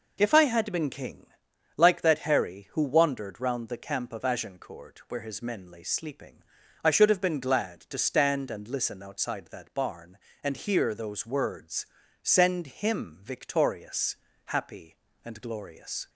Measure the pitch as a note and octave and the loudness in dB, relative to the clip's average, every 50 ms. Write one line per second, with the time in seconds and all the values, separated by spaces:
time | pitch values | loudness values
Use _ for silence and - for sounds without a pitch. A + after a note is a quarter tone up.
0 | _ _ _ - G3+ G#3 D4+ D#4 D#4 B3+ A3+ A#3 A3 - F3 F3 D#3 C3+ - C#3 | _ _ _ 0 2 6 6 6 6 6 2 0 0 0 -2 -2 -2 -2 -4 -6
1 | C3+ G2+ D2+ D2+ - _ _ _ _ _ _ _ _ _ _ - E3 F3+ F3 - | -8 -8 -8 -12 -20 _ _ _ _ _ _ _ _ _ _ 6 6 6 6 4
2 | - E3 D#3 - - D#3 D3+ C3+ A2 F2 F#2 G2+ G2+ _ - D#3+ D3+ C3 B2+ D#3+ | 2 2 2 2 2 2 2 4 2 0 -4 -12 -16 _ -2 -2 0 4 6 6
3 | E3 D#3+ C3 A#2 G#2 G2 F#2 - B2+ B2+ B2 B2 A#2 G#2+ B2 - - - D3 C3 | 6 6 2 -4 -6 -8 -6 -2 -2 -2 -2 -2 -4 -6 -8 -8 -4 -4 -4 -4
4 | B2 A#2+ A#2+ A2+ B2+ B2+ B2 A#2 - G2+ F#2 - - - F2+ D2 C#2+ C#2+ _ - | -2 -4 -6 -4 -2 -2 -2 -2 -4 -8 -10 -16 -14 -14 -14 -12 -14 -16 _ -20
5 | - _ B2 A#2 G#2 A2 G#2 - A#2+ A#2+ A#2 G2 F#2 F2+ F2 F2 E2+ - - - | -12 _ -8 -6 -6 -8 -10 -6 -6 -6 -8 -8 -12 -16 -18 -12 -6 -6 -4 -4
6 | E3+ D#3 - - - C#2+ B1+ - _ _ _ _ _ _ _ _ - D#3+ D3 - | -4 -8 -12 -12 -18 -20 -20 -20 _ _ _ _ _ _ _ _ 2 2 6 8
7 | G#3+ G#3 G#3+ F3+ F#3+ F3+ D#3+ C#3 B2 B2+ C3 A#2+ G#2 F#2 F2 - - _ - B2+ | 6 6 6 2 2 0 0 0 2 2 2 2 2 -4 -10 -18 -14 _ -6 -4
8 | - - - E3 C#3+ C#3+ C#3+ C#3 C#3 B2 A#2 G#2 G#2 A2 C3 C3 - - G#2+ F#2+ | -4 2 2 4 4 4 2 -2 -4 -6 -6 -8 -6 -4 -4 -2 -2 -4 -6 -8
9 | G2 G2 G2+ - - B2 A2+ G2+ E2+ - - F#2+ E2+ _ _ A2+ - - E2+ E2+ | -10 -12 -8 -6 -4 -4 -4 -6 -8 -12 -14 -14 -14 _ _ -2 -2 -2 -4 -8
10 | E2+ F2 F#2 _ _ - _ _ - C#3+ C#3 - - G3+ G3+ E3+ C3+ A#2 G#2+ G2+ | -16 -18 -20 _ _ -20 _ _ -4 -4 -4 -2 -2 2 2 4 4 2 0 -2
11 | A2+ G#2 G#2 - - A2+ B2+ C#3 B2+ A2 F#2 E2 D#2 _ - - - _ _ _ | -4 -6 -6 -6 -6 -2 0 0 0 0 -2 -8 -12 _ -8 -8 -8 _ _ _
12 | _ _ _ _ _ - - - F3 F#3 F3+ F3+ E3 C#3+ - - - A3 A3+ E3+ | _ _ _ _ _ 2 4 6 4 4 2 -2 -6 -8 -10 -4 -2 -2 -2 -2
13 | A2 E2+ D#2 F#2 G2 A#2 C3 - - - - E3+ D3+ B2 G2 F2 E2 D#2+ - - | -4 -8 -12 -16 -10 -10 -10 -10 -10 -2 2 2 2 2 2 -4 -12 -8 -6 -4
14 | - - - _ _ _ _ _ _ - - C#3 - - A2 G2 E2 D#2+ _ _ | -4 -4 -6 _ _ _ _ _ _ -4 -4 -4 -2 -4 -16 -16 -16 -18 _ _
15 | _ _ _ _ _ A#2+ A2 G#2 - A#2 A2+ G#2+ G2+ F2 D#2+ - - - - - | _ _ _ _ _ -12 -12 -8 -6 -6 -6 -6 -8 -10 -14 -16 -12 -10 -10 -10
16 | - _ _ | -10 _ _